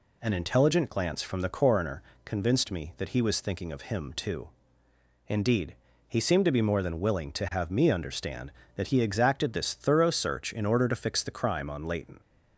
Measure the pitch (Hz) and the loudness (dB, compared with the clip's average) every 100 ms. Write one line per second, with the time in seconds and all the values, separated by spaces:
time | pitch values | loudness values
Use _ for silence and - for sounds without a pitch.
0 | _ _ 117 95 85 127 151 170 117 - | _ _ -2 0 2 4 4 4 0 -2
1 | 87 71 - 92 90 - 135 104 80 69 | -2 -4 -4 -2 -4 2 4 4 0 -6
2 | - _ - 107 107 127 - 90 78 - | -14 _ -6 -2 2 2 0 -6 -8 -8
3 | 92 127 113 - - 90 87 73 - 104 | -2 0 0 0 -4 -6 -6 -10 -6 -6
4 | 71 - - 78 - _ _ _ _ _ | -6 -6 -6 -6 -10 _ _ _ _ _
5 | _ _ _ 107 104 113 73 - _ _ | _ _ _ 0 2 2 0 -12 _ _
6 | _ 117 - 180 180 127 107 101 90 82 | _ -2 4 4 4 4 4 2 0 0
7 | 104 95 71 - 98 92 82 98 165 92 | 0 0 -4 -6 -4 -2 -2 2 2 2
8 | 71 - 76 62 67 - - - 98 131 | -2 -6 -8 -8 -12 -16 -14 -6 0 2
9 | 113 98 123 135 143 95 - - - 156 | 2 4 4 2 -2 -2 -4 -2 2 4
10 | 170 160 80 67 - - 104 120 123 - | 4 2 -2 -4 -6 -4 0 2 2 0
11 | 113 - - - 120 82 71 73 80 85 | -2 -4 -6 -4 -2 -2 -4 -6 -4 -6
12 | - - _ _ _ | -6 -20 _ _ _